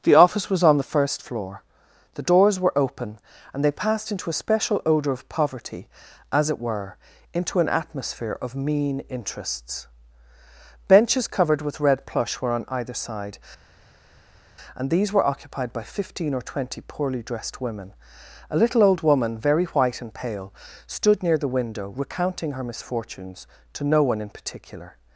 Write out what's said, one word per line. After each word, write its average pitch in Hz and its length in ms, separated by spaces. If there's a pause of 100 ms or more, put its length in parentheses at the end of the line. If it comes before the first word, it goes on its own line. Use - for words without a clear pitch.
The 156 120
office 175 340
was 180 140
on 151 140
the - 160
first 143 280
floor. 101 420 (520)
The 143 80
doors 185 360
were 180 160
open, 123 440 (340)
and 143 100
they 147 80
passed 214 400
into 190 200
a - 80
special 214 440
odour 151 300
of - 160
poverty, 131 600 (420)
as 151 180
it 143 100
were, 104 380 (360)
into 180 260
an 165 100
atmosphere 123 720
of 120 140
mean 143 460
interests. - 840 (1000)
Benches 220 400
covered 151 340
with 147 180
red 143 280
plush - 340
were 123 100
on 120 160
either 123 280
side, 104 420 (1400)
and 135 140
these 190 220
were 208 140
occupied 135 480
by 113 80
fifteen 160 500
or 127 100
twenty - 380
poorly 131 420
dressed - 380
women. 104 320 (580)
A 151 60
little 226 260
old 190 200
woman, 127 360
very 151 280
white 127 340
and 117 120
pale, 101 420 (320)
stood - 360
near 165 160
the 135 160
window 110 420
recounting 175 560
her 131 120
misfortunes 113 840 (260)
to 143 100
no 151 200
one 110 180
in 104 80
particular. - 680 (180)